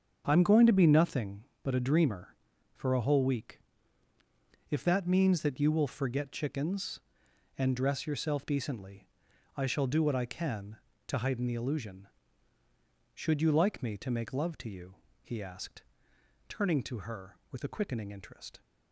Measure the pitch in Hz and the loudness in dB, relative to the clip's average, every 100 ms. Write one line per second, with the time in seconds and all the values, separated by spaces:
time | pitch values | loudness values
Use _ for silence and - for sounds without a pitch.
0 | _ _ - 160 175 220 233 190 165 151 | _ _ 4 4 8 8 8 8 8 8
1 | 170 135 101 101 - _ - 127 123 160 | 6 0 -4 -8 -16 _ -2 -2 2 4
2 | 151 95 90 _ _ _ _ _ 127 127 | 2 0 -12 _ _ _ _ _ -2 0
3 | 113 143 131 123 - - _ _ _ _ | 2 2 2 -2 -6 -20 _ _ _ _
4 | _ _ _ _ _ _ _ 147 - 190 | _ _ _ _ _ _ _ -2 0 0
5 | 175 185 190 180 147 127 147 156 143 - | 2 4 4 2 0 0 0 2 -2 -2
6 | 131 131 139 - 143 139 151 196 - - | -4 -2 -6 -6 -6 -4 -4 -4 -6 -12
7 | _ _ _ _ _ - 131 127 135 139 | _ _ _ _ _ -2 -2 0 -2 -2
8 | - 147 - 147 - 143 139 117 95 98 | -6 -4 -2 -4 -2 -4 -2 -8 -10 -18
9 | _ _ _ _ _ - 135 - 131 156 | _ _ _ _ _ -6 -4 -2 0 2
10 | 151 131 120 - 165 107 101 107 _ _ | 2 0 -4 -4 -4 -4 -8 -16 _ _
11 | - 131 127 120 123 120 123 151 110 95 | -6 -4 -2 -2 -2 -2 -2 -4 -6 -14
12 | 101 _ _ _ _ _ _ _ _ _ | -20 _ _ _ _ _ _ _ _ _
13 | _ - - 151 160 147 202 - 117 104 | _ -6 -2 2 2 4 2 0 -6 -6
14 | 135 117 113 131 170 156 113 95 90 92 | -4 -4 -2 -4 -4 -6 -10 -10 -12 -18
15 | _ _ - 117 95 92 - - _ _ | _ _ -8 -8 -6 -10 -14 -16 _ _
16 | _ _ _ _ _ - 196 151 - 120 | _ _ _ _ _ -4 0 0 -2 -8
17 | 95 107 95 _ _ 127 135 - 202 117 | -8 -10 -12 _ _ -10 -10 -6 -4 -4
18 | 101 101 - - - - _ _ _ | -6 -10 -14 -18 -18 -20 _ _ _